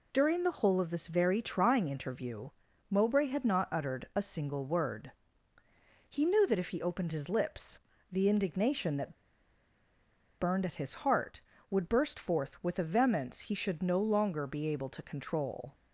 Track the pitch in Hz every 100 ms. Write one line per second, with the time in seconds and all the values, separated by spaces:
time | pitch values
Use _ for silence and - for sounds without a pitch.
0 | _ - 294 349 349 - 202 185 170 170
1 | - 170 180 202 - - 196 262 160 139
2 | 135 123 123 110 131 _ _ _ _ 202
3 | 226 277 285 269 247 185 - 165 139 131
4 | - - - - 143 143 135 175 139 110
5 | 131 _ _ _ _ _ _ _ _ _
6 | _ - 320 415 370 196 175 175 180 175
7 | 170 156 143 214 - - - - _ _
8 | _ 185 196 208 190 180 226 285 165 143
9 | - - _ _ _ _ _ _ _ _
10 | _ _ _ _ 180 185 185 - 139 -
11 | 277 202 - - _ - _ 196 165 240
12 | 294 - - 165 139 - 175 175 160 202
13 | 262 180 127 - - 208 - 160 180 180
14 | 220 208 208 151 139 147 156 147 135 -
15 | - 143 - 160 135 - 143 _ _